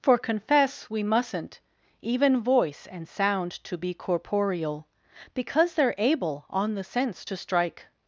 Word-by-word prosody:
For 255 -4 +6
confess 270 +5 +2
we 215 -1 -2
mustn't 225 +4 -1 0.4
Even 255 +1 +3
voice 245 - +2
and 170 -3 -11
sound 195 -3 0
to 180 - -6
be 180 +2 -4
corporeal, 175 -4 -2 0.5
Because 320 +7 +2
they're 280 -6 +3
able 190 - +1
on 200 +3 -1
the 195 -2 -4
sense 245 +1 -3
to 195 - -6
strike. 175 -2 -2
210 Hz, 140 wpm, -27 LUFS, 180-250 Hz, 0.5 s, For